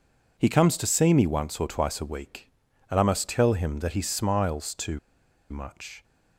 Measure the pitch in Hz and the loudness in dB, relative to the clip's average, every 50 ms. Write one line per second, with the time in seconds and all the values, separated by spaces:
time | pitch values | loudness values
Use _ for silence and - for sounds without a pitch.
0 | _ _ _ _ _ _ _ _ - 113 - 156 165 170 - - - - - - | _ _ _ _ _ _ _ _ 0 4 6 6 6 4 4 0 -2 -2 2 4
1 | 160 165 170 147 101 80 76 76 76 78 - - 80 76 - - 78 73 - - | 4 6 6 6 4 4 2 -2 -2 -4 -4 -6 -6 -4 -2 -2 -2 -2 -2 -6
2 | 80 73 76 71 71 _ - - _ _ _ _ _ _ _ _ _ _ 92 95 | -8 -8 -8 -10 -12 _ -18 -20 _ _ _ _ _ _ _ _ _ _ 0 2
3 | 101 101 95 - - - - - 120 120 110 85 90 78 73 73 82 85 - 98 | 2 2 2 -2 -4 -6 0 2 2 2 2 0 -2 -2 -2 -4 -6 -4 -4 -4
4 | 87 - - - 107 101 101 101 101 90 78 76 - - - - - - 80 71 | -4 -4 -6 -4 -2 -2 0 0 0 -2 -4 -6 -8 -12 -12 -10 -8 -8 -8 -8
5 | _ _ _ _ _ _ _ _ _ _ 71 71 69 67 _ _ - - - - | _ _ _ _ _ _ _ _ _ _ -12 -12 -12 -12 _ _ -18 -18 -18 -20
6 | _ _ _ _ _ _ _ | _ _ _ _ _ _ _